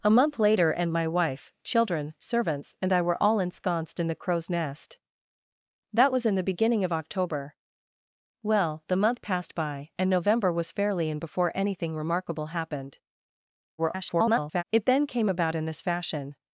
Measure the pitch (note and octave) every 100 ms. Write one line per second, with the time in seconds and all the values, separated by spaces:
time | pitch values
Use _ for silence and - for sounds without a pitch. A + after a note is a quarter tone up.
0 | G#3+ A3 D4 A3 G#3 G#3+ E3 D#3+ E3+ E3
1 | E3 F3 E3 C3+ - _ - A3+ A3+ E3
2 | D3 - - A#3 F#3+ C#3+ - - F#3 F3+
3 | F3 E3+ G#3 A3 F3+ - F#3+ E3+ E3 -
4 | E3 D#3+ - E3+ E3 E3+ D3+ D3 - -
5 | _ _ _ _ _ _ _ _ _ G#3
6 | C4+ B3+ A3+ F#3+ F3+ F3 A3 A3+ F#3 D#3+
7 | - G3 F3+ D3 C#3+ _ _ _ _ _
8 | _ _ _ _ G#3 G#3+ E3 D#3 - F#3
9 | G#3+ B3 - F3+ - - D3+ C#3+ D3 -
10 | F#3 F#3 F3+ A#3 G3 E3+ E3 - G3+ F#3
11 | D#3 D3+ D#3+ - F3 - G3 F#3+ E3 D#3
12 | D#3 F3 - D#3 D#3 E3+ D#3+ C#3+ C3+ -
13 | _ _ _ _ _ _ _ - D#3+ F#3+
14 | - E3+ A3+ A3+ D3+ F3 E3+ A3+ - C4
15 | C#4+ A#3+ G#3 F3 E3 D#3+ D#3 D#3+ - F3
16 | - D3+ C#3 C#3+ _